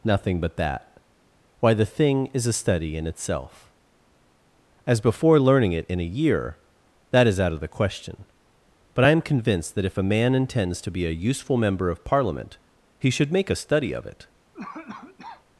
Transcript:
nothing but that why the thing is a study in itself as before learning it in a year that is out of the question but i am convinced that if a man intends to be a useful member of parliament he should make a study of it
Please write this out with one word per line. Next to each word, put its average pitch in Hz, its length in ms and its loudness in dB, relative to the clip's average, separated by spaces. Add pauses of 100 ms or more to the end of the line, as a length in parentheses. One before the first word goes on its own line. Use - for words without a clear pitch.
nothing 95 380 0
but 85 160 -4
that 73 420 -6 (600)
why 113 160 4
the 107 100 2
thing 135 480 0
is 120 140 -2
a 113 60 0
study 80 440 -2
in 80 80 -6
itself - 680 -8 (1160)
as 123 120 2
before 156 400 4
learning 131 340 6
it 82 120 -2
in 90 140 -2
a 85 140 -4
year 101 440 0 (540)
that 123 160 6
is 95 120 2
out 87 140 0
of 80 60 -6
the 78 80 -8
question - 580 -6 (680)
but 123 120 4
i 139 60 6
am 160 120 4
convinced 110 520 -2
that 101 100 -2
if 95 140 -4
a 98 40 -2
man 110 320 2
intends 120 480 -2
to - 80 -8
be 87 160 -4
a 82 160 -4
useful 127 360 -2
member 95 320 0
of 82 140 -8
parliament 95 540 -2 (400)
he 135 120 0
should 143 220 -2
make 190 180 -2
a - 60 0
study 135 380 -2
of 60 120 -10
it - 240 -20 (1300)